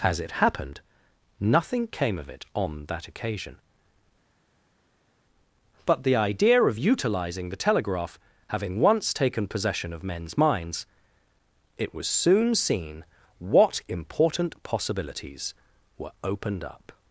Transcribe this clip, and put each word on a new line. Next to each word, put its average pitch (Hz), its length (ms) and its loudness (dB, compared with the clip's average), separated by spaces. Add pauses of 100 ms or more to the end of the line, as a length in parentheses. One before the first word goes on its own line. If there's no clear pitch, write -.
As 87 160 2
it 82 140 -8
happened, 76 480 0 (580)
nothing 135 480 2
came 113 320 -2
of 69 120 -10
it 65 160 -16 (100)
on 76 300 -4
that 82 200 -6
occasion, - 520 -8 (2250)
but 135 160 2
the 131 120 4
idea 117 460 4
of 120 180 2
utilising 92 720 0
the - 160 -8
telegraph 90 560 0 (280)
having 98 340 -2
once 208 320 4
taken 123 340 0
possession 95 460 -2
of 85 100 -10
men's 85 340 -6
minds, 98 480 0 (960)
it - 160 -4
was - 140 -6
soon 220 480 4
seen 80 480 -2 (340)
what 127 480 4
important 156 760 -2
possibilities 76 920 -6 (420)
were 76 140 -10 (140)
opened 98 400 -4
up. - 340 -16 (120)